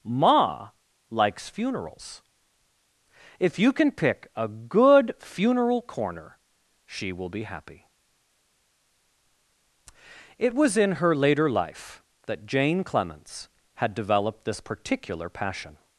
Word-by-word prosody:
Ma 120 +5 +3 0.4
likes 105 -2 0
funerals. 245 +6 -7 1.2
If 180 -4 0
you 255 +7 +5
can 305 +1 +3
pick - - -1
a 115 +1 -3
good 230 - +5
funeral 240 +4 +1
corner 100 - -9 0.5
she 95 - -7
will 90 0 -9
be 105 +5 -8
happy." 95 -7 -15 2.5
It 245 +1 0
was 295 -1 +3
in 200 -3 +4
her 170 0 +2
later 145 +2 +3
life 120 - -5 0.2
that - - -8
Jane 140 - +1
Clemens 80 - -5 0.3
had 115 -3 -2
developed 110 +1 -1
this - - -5
particular - - -6
passion. - - -8
140 Hz, 110 wpm, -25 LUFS, -, 2.5 s, you